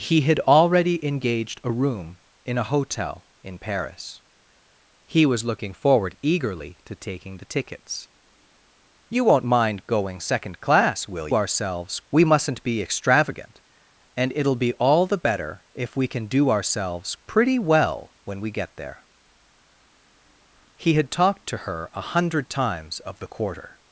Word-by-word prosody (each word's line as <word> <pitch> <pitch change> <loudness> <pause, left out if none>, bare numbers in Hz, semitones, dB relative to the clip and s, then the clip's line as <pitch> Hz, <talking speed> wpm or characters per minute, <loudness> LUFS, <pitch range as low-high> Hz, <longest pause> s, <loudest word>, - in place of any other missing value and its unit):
He 165 -2 +3
had 155 +2 +3
already 175 0 +5
engaged 120 -6 -2
a 125 - -2
room 115 - -3 0.3
in 125 -1 -4
a 115 -3 -2
hotel 140 -1 -3 0.2
in 95 -2 -13
Paris. - - -7 0.9
He 160 -2 +4
was 120 -4 0
looking 110 -4 -5
forward 115 -5 +2
eagerly 105 - -2
to - - -12
taking 95 0 -11
the - - -18
tickets. - - -6 1.0
"You 245 +2 +1
won't 125 - +5
mind 110 -5 +1
going 95 -3 -2
second 85 - -3
class, - - +3
will 80 -3 -8
ourselves? 95 -3 -1
We 165 +4 +7
mustn't 150 -5 +2
be 115 -3 -1
extravagant, 95 - +1 0.6
and 130 +1 0
it'll 140 -3 +1
be 120 -1 0
all 150 +10 +4
the 195 -2 -2
better - - -2
if 125 -4 -7
we 135 -1 +1
can 120 -3 -6
do 135 +5 +3
ourselves 95 -5 -1
pretty 250 +4 +3
well 160 -9 +2
when 100 0 -9
we 110 0 -5
get - - -6
there." - - -13 1.7
He 165 -2 +2
had 155 -4 +2
talked 190 +5 +2
to - - -6
her 80 +1 -7
a - - -8
hundred 170 -6 0
times 90 -12 -3
of - - -13
the - - -11
Quarter. - - -8
125 Hz, 150 wpm, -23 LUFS, 100-155 Hz, 1.7 s, We